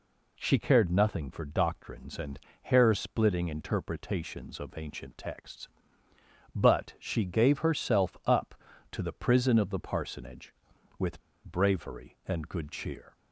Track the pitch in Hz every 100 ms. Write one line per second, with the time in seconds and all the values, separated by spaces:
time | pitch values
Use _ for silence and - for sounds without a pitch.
0 | _ _ _ _ - 135 - 127 92 90
1 | 107 87 69 - 76 78 85 - - 60
2 | 65 - 73 69 - _ - 127 117 104
3 | - - 107 90 87 78 - 101 - 82
4 | - 95 85 - - - 73 - 78 -
5 | 67 - - - - - - _ _ _
6 | _ _ _ _ - 101 117 82 - -
7 | - - 92 110 127 143 160 156 - 107
8 | 92 - - 123 - - - - _ -
9 | 85 - - 123 123 113 98 95 - 87
10 | 76 - 62 73 - _ _ _ _ _
11 | 90 - _ _ 87 90 101 95 - 62
12 | 64 _ - 87 76 92 76 - 90 64
13 | - _ _